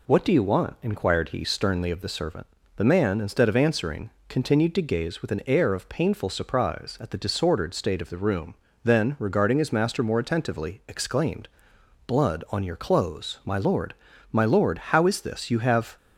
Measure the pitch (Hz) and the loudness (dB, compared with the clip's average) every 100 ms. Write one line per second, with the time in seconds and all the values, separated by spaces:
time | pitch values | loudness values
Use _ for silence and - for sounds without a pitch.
0 | - 175 - 165 95 135 147 - 117 104 | 4 2 4 2 4 0 0 -6 -6 -2
1 | 95 85 78 87 82 - 101 90 87 85 | 2 2 0 -6 -6 -2 0 0 -2 -4
2 | 98 - 80 90 - _ _ - 110 185 | -8 -6 -8 -10 -18 _ _ 0 4 4
3 | 120 101 101 - 113 110 151 - 82 76 | 4 0 -2 2 4 4 2 0 -6 -8
4 | - _ _ 131 127 147 165 180 151 85 | -12 _ _ -4 2 4 4 0 -2 -2
5 | 82 - - 101 - 147 135 95 - - | -2 -8 -6 -6 0 2 2 -2 -6 -2
6 | 175 208 95 - - 131 98 - - - | 0 0 -4 -6 -2 0 0 -4 -14 -14
7 | 113 104 101 - 175 139 82 - 107 92 | -10 -6 -4 0 2 2 -2 -4 -4 -4
8 | 87 87 104 90 80 - _ _ 113 117 | -6 -2 0 -2 -4 -16 _ _ 2 4
9 | 110 147 104 104 104 139 156 113 113 - | 4 -2 -2 2 4 2 2 0 0 0
10 | 110 113 117 165 - 76 78 98 - - | 0 0 0 -2 -2 -6 -8 -8 -16 -10
11 | - 123 151 - - _ _ _ _ _ | -4 -2 -2 -6 -14 _ _ _ _ _
12 | - 123 127 80 - 101 95 85 - 180 | -2 0 2 -2 -4 -4 -4 -6 2 2
13 | 87 69 - - - 98 147 151 - - | 2 -6 -12 -10 -4 -2 0 -2 -4 -12
14 | _ - - 113 110 190 135 80 - 160 | _ -20 -4 0 4 4 2 -2 0 2
15 | 175 208 - - - 117 127 117 113 - | 4 0 -8 -10 -4 0 2 2 0 -16
16 | _ | _